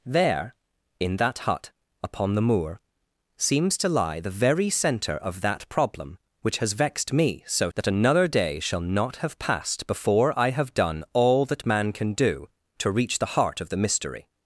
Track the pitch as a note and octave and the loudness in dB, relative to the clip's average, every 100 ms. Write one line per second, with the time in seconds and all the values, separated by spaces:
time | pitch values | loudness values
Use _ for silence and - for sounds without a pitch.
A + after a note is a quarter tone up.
0 | B2 D3+ F3 D2+ G#2 _ _ _ _ _ | 0 2 2 0 -4 _ _ _ _ _
1 | F2+ F#2+ A#2+ - - F2 - _ _ _ | -2 0 0 0 -2 -2 -6 _ _ _
2 | - - G2 G#2+ A2+ G#2+ D#2 - _ _ | -10 -2 0 2 2 2 0 -8 _ _
3 | _ _ _ _ - C#3 F#3 - F#3 D3 | _ _ _ _ 0 2 2 0 0 2
4 | E2 D#2 F#2 G2 B2 D#3+ G3+ - E3+ A#2 | 0 -2 -6 2 2 4 0 0 0 0
5 | - D2+ F#2+ F#2 G2+ - - - C3 - | -2 -4 -4 -2 -4 -4 -4 0 0 -2
6 | C#2+ F2+ _ _ A2+ - A2 G#2 D3 - | -14 -14 _ _ -4 -2 -2 0 -2 -2
7 | - C#3 D3+ D#2+ - - F2 - G#2 G2 | -2 2 2 -2 -6 -2 -2 0 0 4
8 | B2 E3 F3+ C3 E2+ D2 - F2+ F2 G2 | 4 4 2 2 0 -2 -4 -4 0 0
9 | A#2+ - D#3+ - - A2 - - - G2+ | -2 -4 -8 -6 -4 -2 -4 -8 -6 -2
10 | - G#2 C3+ B2+ B2 C3 C3+ - F2 D#2 | 2 4 4 2 0 0 -2 0 0 -2
11 | D#2 B2 B2 C3 C3+ C#3+ A#2 G#2+ G#2 - | -2 2 4 4 2 -2 0 0 0 -2
12 | G#2+ G#2 B2 D2 - _ _ _ G#2 G2+ | -4 2 0 0 -10 _ _ _ 0 0
13 | A#2+ - - - G2 - E2+ F#2 G#2 - | 0 -2 -2 0 0 -2 -4 -2 0 -2
14 | C#2+ A#1 _ _ | -4 -10 _ _